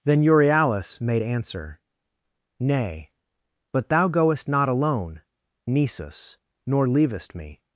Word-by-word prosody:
Then 150 0 +3
Euryalus 150 - +3
made 115 -1 -1
answer: 95 -9 -6 0.8
"Nay, 115 - -3 0.6
but 130 -4 -3
thou 170 +4 +4
goest 160 -5 +1
not 140 -1 +1
alone, 125 - -2 0.5
Nisus, 125 - -4 0.3
nor 135 +1 +1
leavest 125 -8 0
me. 75 -3 -15
130 Hz, 110 wpm, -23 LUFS, 100-150 Hz, 0.8 s, thou